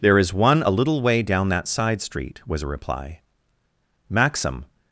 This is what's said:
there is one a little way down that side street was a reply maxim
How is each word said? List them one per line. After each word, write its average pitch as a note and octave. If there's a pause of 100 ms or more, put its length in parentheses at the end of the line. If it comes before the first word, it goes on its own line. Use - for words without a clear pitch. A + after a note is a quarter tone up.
there G2+
is F#2
one B2+
a -
little C3
way A#2
down F#2+
that F2+
side A2
street -
was D2+
a D2
reply C#2 (880)
maxim F2 (260)